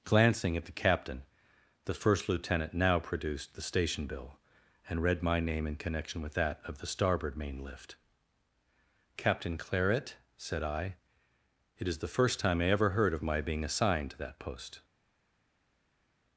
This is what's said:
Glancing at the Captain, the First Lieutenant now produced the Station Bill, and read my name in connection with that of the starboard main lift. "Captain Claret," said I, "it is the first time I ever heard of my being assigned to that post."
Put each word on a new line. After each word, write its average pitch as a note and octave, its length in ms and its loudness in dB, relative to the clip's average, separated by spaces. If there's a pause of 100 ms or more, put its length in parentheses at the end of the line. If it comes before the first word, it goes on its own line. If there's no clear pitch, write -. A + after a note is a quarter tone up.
Glancing A2 540 6
at E2 80 -4
the E2+ 60 -14
Captain, D2 520 2 (640)
the F#2 80 -2
First - 340 2
Lieutenant E2+ 460 0
now F2+ 260 4
produced D#2 560 -4
the D#2+ 80 -10
Station E2 460 -2
Bill, C2+ 300 -10 (500)
and E2+ 160 -2
read F2 180 2
my E2+ 180 2
name D#2+ 280 -2
in D2 80 -4
connection D#2+ 460 -4
with D2+ 120 -6
that D#2+ 300 0
of - 160 -10
the - 80 -8
starboard D#2+ 480 0
main C#2+ 260 -6
lift. - 340 -14 (1200)
"Captain F2 400 0
Claret," G2 580 0 (220)
said D#2 260 -4
I, D#2 320 -4 (840)
"it F2+ 100 -2
is D#2+ 100 -2
the - 180 -6
first B2+ 240 2
time F2 220 2
I F2 80 2
ever G2+ 220 4
heard G2 220 2
of D#2 80 -4
my D#2 200 0
being D#2 220 -2
assigned D#2 480 0
to - 80 -16
that - 200 -8
post." - 400 -12 (1600)